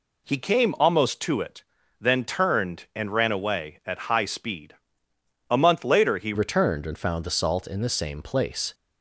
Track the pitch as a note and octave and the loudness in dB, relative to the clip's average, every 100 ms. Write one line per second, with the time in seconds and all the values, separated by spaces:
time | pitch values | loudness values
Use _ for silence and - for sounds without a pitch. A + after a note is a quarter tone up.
0 | _ _ - C#3+ - A3 A#3 - D#3+ E3 | _ _ -6 -4 2 2 2 4 4 4
1 | B2+ - - B2 E2+ - _ _ _ _ | 2 0 -4 -2 -4 -10 _ _ _ _
2 | A2+ B2+ A#2 - F#3 B2 F#2 E2+ - - | 0 0 -2 -2 2 2 -2 -6 -12 -8
3 | G#2+ A2 A2+ G2+ G2+ G2 D#2 - - F#2 | -2 0 2 0 -2 -4 -6 -12 -10 -8
4 | - A2+ G2+ - A#2 F2+ D#2 - _ _ | 0 0 0 -6 -8 -10 -14 -20 _ _
5 | _ _ _ _ _ B2+ E3 E3+ B2 E3+ | _ _ _ _ _ 4 4 4 2 2
6 | D3+ F#2+ G#2+ G#2 G2+ - E3 D2+ D#2 - | 4 0 -2 -2 0 2 2 0 -6 -4
7 | F#2+ E2 E2 - E2 F2+ - G2 A#2+ - | -4 -2 -4 -2 0 -2 -4 -4 -4 -2
8 | D2+ D2 - C3+ G2 - - - _ _ | -4 -6 -4 -2 -2 -4 -8 -10 _ _